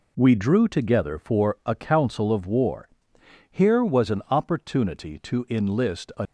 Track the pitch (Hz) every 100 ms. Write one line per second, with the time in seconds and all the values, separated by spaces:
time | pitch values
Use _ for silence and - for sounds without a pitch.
0 | _ - 127 113 107 196 226 165 113 117
1 | 76 78 - 110 104 - - 113 - 160
2 | 127 - 107 110 90 113 117 58 - _
3 | _ _ _ - _ - 196 233 233 127
4 | 104 101 - 143 - 170 - 139 101 73
5 | 80 76 - 123 120 113 101 107 120 87
6 | - - 104